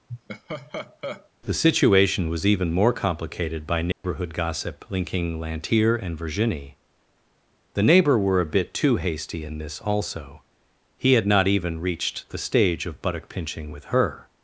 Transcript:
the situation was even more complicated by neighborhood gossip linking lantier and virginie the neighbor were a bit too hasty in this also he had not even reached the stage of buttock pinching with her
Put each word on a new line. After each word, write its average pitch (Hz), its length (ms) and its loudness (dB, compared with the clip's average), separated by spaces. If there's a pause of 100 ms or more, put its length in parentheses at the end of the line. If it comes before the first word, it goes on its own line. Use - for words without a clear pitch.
(1500)
the 101 60 -2
situation 98 760 4
was 82 160 0
even 90 260 2
more 104 220 4
complicated 82 720 -4
by 82 160 0
neighborhood 87 500 -4
gossip 82 560 -6
linking 87 500 -4
lantier 80 560 0
and 87 220 -6
virginie 78 640 -4 (960)
the 101 80 0
neighbor 143 360 4
were 95 220 2
a 87 60 0
bit 92 260 0
too 135 240 2
hasty 80 480 -4
in 76 140 -8
this 76 220 -8
also 82 600 -4 (540)
he 131 160 2
had 110 140 4
not 101 200 4
even 87 340 0
reached - 500 -6
the - 80 -8
stage 95 480 0
of 80 160 -8
buttock 85 260 -4
pinching 78 420 -8
with 76 160 -12
her - 440 -2 (120)